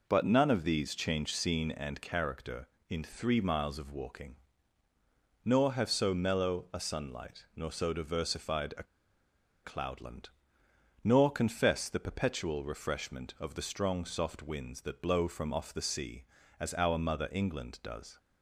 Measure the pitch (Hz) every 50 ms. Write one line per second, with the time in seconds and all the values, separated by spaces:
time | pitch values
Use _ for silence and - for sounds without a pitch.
0 | _ _ 101 92 - 92 110 131 147 151 123 90 78 85 82 76 71 - - -
1 | - - 80 76 73 - - - - 90 82 80 80 78 - - 71 73 71 -
2 | - - - 87 82 71 67 - - 65 64 62 64 _ _ _ _ _ 90 80
3 | 78 - - - 113 120 120 117 95 92 80 76 73 73 69 73 71 69 71 69
4 | 65 64 - - 71 65 64 - _ _ _ _ _ _ _ _ _ _ _ _
5 | _ _ _ _ _ _ _ _ _ 110 123 135 139 139 123 127 113 - - -
6 | 113 98 92 90 90 95 95 95 92 92 90 87 - - - 87 - - 90 78
7 | 73 69 62 60 58 - - - - _ _ 80 82 80 - - 87 82 80 82
8 | 80 76 85 82 82 - - - - - 80 76 73 76 - - - _ _ _
9 | _ _ _ _ _ _ _ _ _ _ _ _ _ - - 76 67 65 65 -
10 | 62 60 62 - - - _ _ _ _ _ _ _ _ _ _ _ _ _ -
11 | - 104 120 135 143 143 143 - 123 107 - - - 113 73 - - - - 92
12 | - 101 - - - 127 - - - 82 76 73 69 71 71 - - 80 73 71
13 | - - 69 65 64 64 - _ 82 76 - 85 82 - - - 101 95 92 90
14 | 82 - - - 85 80 - - 69 76 78 71 64 62 71 - _ 76 67 _
15 | - 87 90 87 85 82 - - 80 76 65 80 - - - - - - - -
16 | 69 58 60 60 - _ _ - - - - _ 87 - 82 85 87 85 82 82
17 | 82 80 78 73 76 - - 95 98 98 80 69 60 60 - - - 57 55 57
18 | - - - _ _ _ _ _